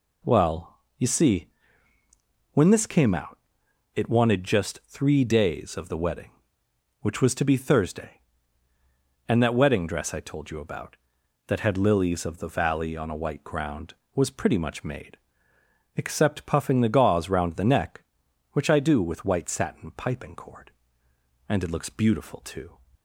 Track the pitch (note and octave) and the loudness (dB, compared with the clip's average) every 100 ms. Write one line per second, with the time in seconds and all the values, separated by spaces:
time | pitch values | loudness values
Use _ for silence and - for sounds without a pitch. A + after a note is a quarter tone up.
0 | _ _ - A#2 E2+ D#2+ - _ _ _ | _ _ 2 4 4 -2 -10 _ _ _
1 | B2+ - D#3 F2+ - _ _ _ _ _ | -2 2 2 2 -2 _ _ _ _ _
2 | _ _ _ _ _ - E3+ A3 - - | _ _ _ _ _ 2 4 4 2 2
3 | B2+ E2+ - - _ _ _ _ _ - | 2 0 -6 -18 _ _ _ _ _ -6
4 | G#2 A2+ A#2 F#2+ F#2 G#2+ G2 - _ - | 0 2 4 2 2 0 0 -12 _ -2
5 | C#3 C#3+ A#2+ A2+ G2 C#2+ - - F2 D#2+ | 2 2 4 2 2 -2 -10 -14 -8 -4
6 | E2+ D2 - _ _ _ _ _ _ _ | -4 -4 -14 _ _ _ _ _ _ _
7 | - - B2+ - C#3+ B2+ - C#3 F#2 - | -6 0 0 2 0 0 2 2 2 -8
8 | - _ _ _ _ _ _ _ _ _ | -18 _ _ _ _ _ _ _ _ _
9 | _ _ - A#2 A#2+ A#2+ C#3 A2+ E2+ D#2+ | _ _ 0 2 2 4 4 4 0 -4
10 | - D#2+ - D#2 D2 D#2 C#2+ C#2 - _ | -6 -8 -10 -14 -10 -12 -10 -12 -14 _
11 | _ _ _ _ - G2 A2 F#2+ G2+ G#2 | _ _ _ _ -6 0 0 2 2 4
12 | F2+ E2+ F2 E2 E2+ F2+ E2 D#2+ E2 D#2+ | 2 -2 -6 -8 -8 -2 -2 -2 -4 -6
13 | D#2+ D#2 D#2+ D2+ - E2 D2+ D2+ D#2 - | -8 -6 -6 -8 -8 -6 -6 -8 -14 -18
14 | _ C3+ C3+ - A3 G#2 D#2 - D#2+ C#2+ | _ -2 -2 -2 -2 0 -2 -6 -10 -10
15 | - - _ _ _ _ _ _ _ - | -12 -20 _ _ _ _ _ _ _ -10
16 | - - D3 - - D3 - B2+ A#2 C3+ | -8 0 0 0 -2 -2 2 2 4 4
17 | A#2 E2+ E2+ F#2+ F2 D#2+ G2 C3 - - | 4 4 2 0 0 0 2 2 0 -12
18 | _ _ _ _ _ D3+ - D3+ C#3 C3+ | _ _ _ _ _ -4 2 2 4 2
19 | E2 D#2+ G2 F2+ - - E2 - E2 - | 2 -4 -2 -2 -2 -4 -4 -6 -18 -8
20 | B2+ B2+ D#2+ D#2+ - - - _ _ _ | -6 -6 -10 -16 -18 -20 -20 _ _ _
21 | _ _ _ _ - G#2 F2 E2 - - | _ _ _ _ -4 -2 -2 -6 -8 0
22 | A2 F2 - - - - - - _ _ | 2 2 -4 -16 -14 -14 -14 -20 _ _